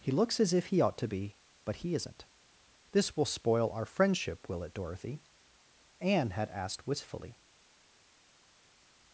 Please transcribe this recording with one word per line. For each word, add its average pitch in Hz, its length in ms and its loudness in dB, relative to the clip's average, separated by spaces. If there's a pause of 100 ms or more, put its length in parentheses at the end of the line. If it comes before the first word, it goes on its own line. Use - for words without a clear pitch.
He 135 100 -2
looks 196 280 2
as 202 120 4
if 180 160 2
he 180 140 4
ought 104 160 2
to 120 100 -2
be, 101 300 -6 (260)
but 107 140 -4
he 175 160 -4
isn't." - 320 -6 (680)
"This 202 240 2
will 151 80 4
spoil 113 460 2
our 110 140 -4
friendship, 190 640 0
will 87 160 -4
it, 87 100 -10
Dorothy?" 92 480 -8 (800)
Anne 180 320 2
had 107 180 -4
asked - 380 -8
wistfully. - 520 -8 (1700)